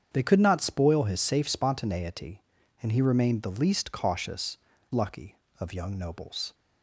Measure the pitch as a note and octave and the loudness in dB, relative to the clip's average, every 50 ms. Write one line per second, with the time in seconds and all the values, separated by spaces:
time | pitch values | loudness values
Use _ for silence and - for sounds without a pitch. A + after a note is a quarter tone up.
0 | _ _ - C3+ B2+ - G3+ G3 G#3 G3+ F#3 D3+ - - - - C#3 D3 D#3 D3+ | _ _ -2 -2 4 6 6 6 8 6 4 4 0 -2 2 4 4 6 6 4
1 | B2+ G2+ F#2 - - - C3+ D3 D3 - - - C3 C3 C3+ - - A2 F2+ F2 | 2 0 0 0 0 0 0 0 0 -2 -2 0 0 -2 0 -2 -4 -4 -2 -2
2 | F2 E2+ - - - D2+ F#2+ - _ _ _ _ _ _ _ _ - A2+ A2 B2+ | -4 -6 -8 -10 -12 -12 -14 -16 _ _ _ _ _ _ _ _ -4 0 2 2
3 | C3 C3 B2 B2 B2 A#2+ A#2 A2 A2 G2 F#2 G#2 D3 F#3 G3 - - - - - | 2 4 4 4 4 2 0 0 -2 -6 -2 0 0 0 2 0 -4 -6 -6 -2
4 | - G2 F2+ - - - E2+ - - - - _ _ _ _ _ _ _ - A#2+ | 0 0 0 -2 -6 -8 -8 -8 -8 -8 -10 _ _ _ _ _ _ _ -2 -2
5 | G#2 F#2+ - - C2+ - _ _ _ _ _ _ F#2+ F2 G2 F2+ F2 F#2+ G2+ F#2+ | -2 -2 -6 -14 -16 -16 _ _ _ _ _ _ -10 -8 -6 -8 -6 -6 -6 -6
6 | F2+ E2+ E2 - E2+ - - - - - _ _ _ _ _ _ | -6 -8 -8 -10 -14 -12 -10 -10 -10 -10 _ _ _ _ _ _